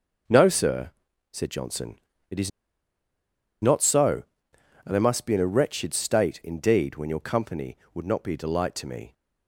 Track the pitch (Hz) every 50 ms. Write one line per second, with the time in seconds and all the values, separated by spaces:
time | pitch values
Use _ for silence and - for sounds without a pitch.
0 | _ _ _ _ _ _ 110 131 175 190 - - - 73 64 64 65 76 _ _
1 | _ _ _ _ _ _ - - - 69 - 71 64 62 - - 62 58 55 _
2 | _ _ _ _ _ _ - 90 98 95 _ _ _ _ _ _ _ _ _ _
3 | _ _ _ _ _ _ _ _ _ _ _ _ 107 117 120 - - - - 143
4 | 147 117 69 60 - _ _ _ _ _ _ _ _ _ _ _ _ - 95 101
5 | 110 120 117 - - - 110 95 92 92 95 123 147 - - - - 82 - -
6 | - - - 110 104 78 - - - 82 82 80 76 110 113 98 73 67 - 76
7 | 76 78 80 78 _ - - 117 113 - 92 78 67 64 - _ _ _ _ 85
8 | 82 92 110 - - 101 82 73 82 80 82 87 90 - _ - - 69 62 57
9 | 55 60 _ _ _ _ _ _ _